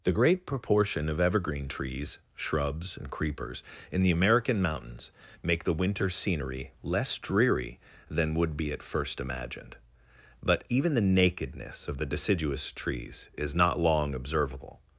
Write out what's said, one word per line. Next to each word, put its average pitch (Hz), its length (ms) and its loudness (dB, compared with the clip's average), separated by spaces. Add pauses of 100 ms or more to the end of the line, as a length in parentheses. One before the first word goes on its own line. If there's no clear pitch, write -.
The 95 80 2
great 135 360 2
proportion 104 640 2
of 78 100 -2
evergreen 85 480 0
trees, 67 500 -4 (180)
shrubs, 76 640 -2
and 67 140 -8
creepers, 67 500 -4 (300)
in 95 100 2
the 92 80 6
American 104 500 4
mountains, 60 520 -2 (320)
make 85 200 0
the 90 100 2
winter 92 360 0
scenery 67 640 -2 (100)
less 101 380 0
dreary 90 600 2 (300)
than 78 240 0
would 80 240 0
be 76 140 -2
at 71 100 -6
first - 380 -4
imagined; 65 580 -8 (640)
but 87 280 2
even 143 260 2
the 120 60 6
nakedness 90 840 2
of 69 120 -4
the 71 80 -2
deciduous 76 640 0
trees - 640 -6
is 73 180 -4
not 87 260 2
long 78 380 2
observable. 67 640 -4 (180)